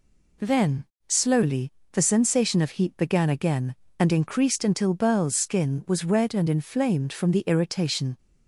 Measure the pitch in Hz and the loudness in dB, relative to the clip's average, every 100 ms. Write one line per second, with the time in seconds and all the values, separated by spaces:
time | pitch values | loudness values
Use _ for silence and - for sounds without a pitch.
0 | _ _ _ _ 208 262 175 139 - _ | _ _ _ _ -2 2 2 -2 -8 _
1 | _ - 254 254 160 131 131 _ - - | _ -2 2 2 2 -2 -6 _ -6 -2
2 | 165 214 240 262 226 180 156 - 180 - | 2 2 2 2 2 0 0 -2 -4 -2
3 | 160 185 160 139 170 139 127 - - - | 0 2 2 0 -2 -2 -4 -8 -20 0
4 | 175 165 156 - 269 - 214 180 202 180 | 2 2 0 0 0 0 -2 0 0 0
5 | 226 214 156 - - 202 143 139 - 180 | 0 2 0 -2 -2 0 0 -2 -2 -4
6 | 170 214 226 208 165 156 - 254 269 156 | 0 0 0 0 0 0 -2 -2 0 0
7 | 139 - 180 185 185 165 170 - 156 - | -2 -2 0 0 2 0 0 -2 -4 -2
8 | 131 123 _ _ | -6 -8 _ _